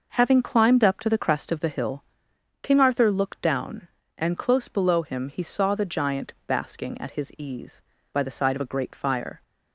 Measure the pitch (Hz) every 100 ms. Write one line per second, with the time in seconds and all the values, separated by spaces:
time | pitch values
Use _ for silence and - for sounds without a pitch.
0 | _ - 240 262 - 233 226 254 202 -
1 | 220 220 - 151 - 156 160 143 117 139
2 | _ _ _ _ _ _ - 277 262 254
3 | 226 190 196 - 165 135 - - 175 _
4 | _ - 165 170 - 262 - - 185 170
5 | 160 131 135 - 170 - 196 202 190 -
6 | 143 139 - _ - 131 - - 127 127
7 | 147 - 139 - 147 127 - - _ _
8 | _ 143 135 - 135 131 135 135 127 -
9 | 139 127 - - _ _ _